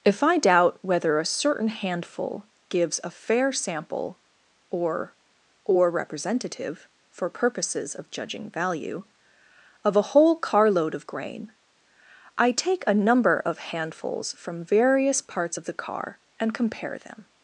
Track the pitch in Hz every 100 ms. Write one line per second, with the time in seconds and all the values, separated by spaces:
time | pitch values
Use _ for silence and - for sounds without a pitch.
0 | 208 202 294 349 202 180 180 - 185 175
1 | 165 151 165 - 294 - 220 220 190 175
2 | - - - - _ _ _ 180 170 -
3 | 170 - - 233 269 262 - 156 - -
4 | 85 180 _ _ _ _ _ 180 170 165
5 | 185 _ _ _ _ _ - 185 175 170
6 | - 151 170 233 170 - - 165 - _
7 | _ - 175 - 247 208 - 147 - -
8 | - - 107 - - 160 185 165 - 135
9 | - _ _ _ _ _ _ _ 208 202
10 | 208 285 320 320 - 208 214 180 156 147
11 | - - 107 120 214 _ _ _ _ _
12 | _ - - - 247 247 359 370 - 208
13 | 202 247 196 151 165 170 - 165 160 -
14 | - - - - - 170 170 208 254 269
15 | 269 269 - - 170 - 165 - - -
16 | - - _ _ 226 220 226 - 139 -
17 | - - - _